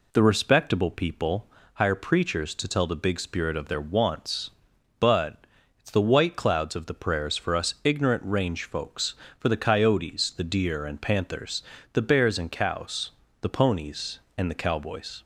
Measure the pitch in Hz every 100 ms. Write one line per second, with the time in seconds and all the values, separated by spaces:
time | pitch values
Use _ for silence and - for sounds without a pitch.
0 | _ 113 110 104 - 139 - 95 87 -
1 | 85 - 80 98 - _ _ - 104 95
2 | - 175 175 85 76 - 95 101 85 80
3 | 95 87 - 90 80 78 73 76 73 101
4 | 110 76 - - - _ _ _ _ _
5 | 117 104 78 - _ _ _ _ - 107
6 | 107 135 170 - 113 82 80 85 78 -
7 | - 78 73 - - 85 87 - 147 147
8 | 139 117 95 101 90 85 - 85 71 -
9 | - - - _ - 110 - 107 110 101
10 | 82 - - - 85 98 90 78 73 76
11 | - 101 87 - - - - - - -
12 | 113 143 120 95 85 - 98 78 - -
13 | - _ _ _ - - 135 92 76 -
14 | - - _ - 90 78 85 80 76 -
15 | - -